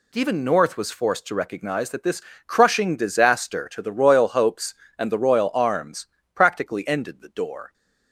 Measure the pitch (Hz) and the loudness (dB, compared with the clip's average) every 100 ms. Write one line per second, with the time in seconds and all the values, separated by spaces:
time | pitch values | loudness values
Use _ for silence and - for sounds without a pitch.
0 | _ 226 269 180 127 175 175 - 104 - | _ -4 -2 -2 2 4 2 0 -8 -2
1 | 113 95 - 98 90 98 101 95 127 131 | -2 -2 -4 -6 -6 -8 -6 -4 -4 -4
2 | 180 - - - - - 233 - 196 139 | -6 -6 -12 -20 -4 4 4 4 -2 -2
3 | 107 - 120 123 - 85 69 - 104 104 | -2 4 4 4 -4 -8 -8 -10 -10 2
4 | 139 135 117 127 113 - - _ _ - | 4 6 4 2 0 0 -12 _ _ -8
5 | 113 107 131 123 101 123 120 95 76 - | -4 -2 2 2 0 0 0 -2 -8 -16
6 | - _ _ - 180 - - - 117 147 | -18 _ _ 2 2 2 -6 -6 -4 -4
7 | 110 76 - - 82 67 - _ _ _ | -6 -14 -14 -8 -8 -8 -16 _ _ _
8 | _ | _